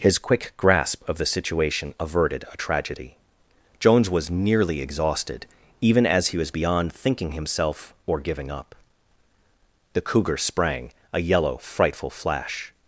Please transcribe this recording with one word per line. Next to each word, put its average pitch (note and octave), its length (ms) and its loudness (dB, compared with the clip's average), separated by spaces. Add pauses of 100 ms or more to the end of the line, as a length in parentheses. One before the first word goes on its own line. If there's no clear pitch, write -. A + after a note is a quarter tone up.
His G2 160 6
quick - 400 -2
grasp F#2 500 2
of E2 120 -4
the D#2+ 80 -2
situation D#2 720 -2
averted D#2 520 0
a - 60 -16
tragedy. - 640 -6 (600)
Jones A2+ 300 6
was E2+ 200 0
nearly F#2 500 2
exhausted, C#2+ 680 -4 (360)
even A#2 240 6
as F2+ 220 2
he F2+ 100 -4
was D#2+ 140 -2
beyond E2+ 420 0
thinking G2 400 -4
himself D#2 600 -4 (140)
or D#2 140 0
giving D2+ 280 -6
up. C#2+ 280 -12 (1200)
The - 60 2
cougar E2 360 0
sprang, C#2 560 -2 (200)
a F2 80 0
yellow, E2 400 2
frightful - 500 0
flash. - 600 -6 (160)